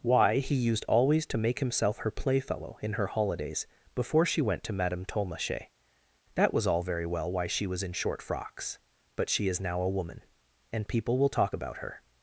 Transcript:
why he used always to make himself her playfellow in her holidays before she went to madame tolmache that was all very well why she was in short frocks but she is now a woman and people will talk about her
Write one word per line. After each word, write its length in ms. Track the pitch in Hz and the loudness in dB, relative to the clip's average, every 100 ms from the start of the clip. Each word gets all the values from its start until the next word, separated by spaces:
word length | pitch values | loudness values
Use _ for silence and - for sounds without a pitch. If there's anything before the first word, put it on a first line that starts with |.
why 340 | 120 123 104 117 | 4 4 4 2
he 160 | - | 0
used 280 | 139 120 110 - | 2 2 0 4
always 400 | 113 131 156 - | 4 4 2 0
to 100 | 120 | 0
make 220 | 110 123 | 0 0
himself 400 | 127 - 107 110 | -2 0 0 0
her 100 | 110 | -4
playfellow 720 | - 135 135 - - - - | 0 2 2 0 -6 -6 -6
in 120 | 107 | -4
her 120 | 104 | -2
holidays 640 | 98 - 104 85 73 78 - _ - | 0 0 0 0 -4 -4 -8 _ -8
before 320 | - 120 156 | -4 2 2
she 160 | 170 - | 4 2
went 220 | 117 87 | 2 0
to 100 | - | -2
madame 320 | 98 90 90 | -2 0 -2
tolmache 640 | 92 107 98 82 - 58 - _ _ _ _ _ _ | -2 -2 -2 -4 -4 -4 -6 _ _ _ _ _ _
that 200 | - 202 | 2 4
was 120 | 135 | 4
all 160 | 104 85 | 2 2
very 240 | 90 85 | 0 -2
well 260 | 85 85 82 | -2 -2 0
why 140 | 92 | -2
she 220 | 87 - 98 | -2 -2 -2
was 160 | 90 | -2
in 100 | 95 | -4
short 260 | 90 98 76 | -2 -2 -4
frocks 580 | - 69 - - - - _ _ _ | -4 -6 -6 -10 -10 -10 _ _ _
but 140 | - 95 | -4 -2
she 180 | - 98 | 0 0
is 120 | 87 | 0
now 200 | 92 90 | -2 0
a 80 | 92 | 0
woman 340 | 98 82 - - _ _ _ _ | 0 -4 -10 -18 _ _ _ _
and 160 | 113 - | -6 0
people 320 | 117 113 127 | -2 0 2
will 100 | 139 | 2
talk 260 | - 98 | 4 0
about 260 | 90 65 - | 0 -6 -8
her 220 | 53 - _ _ | -10 -12 _ _